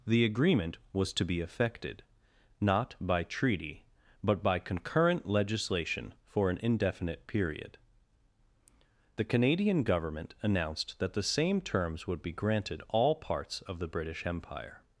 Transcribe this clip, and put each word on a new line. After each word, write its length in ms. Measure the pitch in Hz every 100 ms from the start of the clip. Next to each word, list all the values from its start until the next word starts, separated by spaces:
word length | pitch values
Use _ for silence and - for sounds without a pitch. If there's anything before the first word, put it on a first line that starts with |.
| -
The 180 | 117
agreement 540 | 113 107 170 139 82 - -
was 200 | 95 95
to 120 | -
be 160 | 87 87
effected, 600 | 82 - 117 - 67 52 _ _ _ _ _ _
not 360 | 101 98 127 -
by 240 | 90 90
treaty 640 | 85 - 135 92 78 73 _ _ _ _
but 200 | 98 98
by 160 | 101 90
concurrent 680 | - 101 - 160 170 175 -
legislation 880 | 104 104 107 - 90 76 - - -
for 280 | _ - 95
an 80 | 90
indefinite 640 | 117 113 98 - 87 78
period. 540 | - 107 87 - - - _ _ _ _ _ _ _ _ _ _ _ _ _
The 100 | -
Canadian 560 | 104 120 123 170 208 180
Government 540 | 113 90 80 78 85 -
announced 560 | 107 95 78 78 - -
that 140 | 92
the 100 | 104
same 360 | 95 - 170 196
terms 460 | - 98 85 82
would 160 | - 85
be 100 | 87
granted 520 | 82 104 107 - 80 -
all 260 | 110 135
parts 460 | - - 78 69 -
of 180 | - 87
the 80 | 85
British 400 | 85 80 80 87
Empire. 560 | 87 - 69 57 - _ _